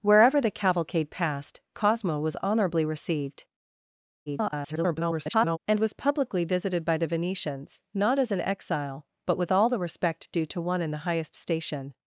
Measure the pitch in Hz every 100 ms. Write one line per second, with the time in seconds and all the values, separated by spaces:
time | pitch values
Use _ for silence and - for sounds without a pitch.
0 | 202 208 233 294 233 - 190 175 160 170
1 | 151 - 165 143 - - _ - 214 226
2 | 185 151 156 151 190 226 190 165 156 151
3 | - 156 139 - - _ _ _ _ _
4 | _ _ - 143 214 147 143 156 170 156
5 | 170 160 - 170 165 165 - 214 214 -
6 | 277 285 269 180 170 180 185 175 165 160
7 | 160 165 175 190 151 139 143 - _ 196
8 | 208 277 247 190 180 196 - 156 143 139
9 | _ _ - 175 175 190 226 226 170 -
10 | 170 160 - 170 160 180 170 180 160 151
11 | 165 165 156 - - 165 - 143 135 -
12 | _